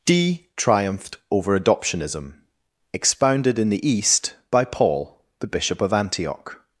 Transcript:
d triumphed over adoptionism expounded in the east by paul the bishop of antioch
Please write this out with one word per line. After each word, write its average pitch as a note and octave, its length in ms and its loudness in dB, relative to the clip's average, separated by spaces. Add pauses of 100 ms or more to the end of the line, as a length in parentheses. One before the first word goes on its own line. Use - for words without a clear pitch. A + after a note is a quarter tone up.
d F3 400 2 (100)
triumphed G2+ 600 0 (120)
over G2 300 0
adoptionism D2+ 720 -2 (580)
expounded C3+ 680 0
in A2 100 2
the G2+ 180 0
east - 460 0 (160)
by B2 160 4
paul D2+ 580 -2 (160)
the - 80 -6
bishop - 320 -4
of G2 140 0
antioch F#2+ 680 -4 (180)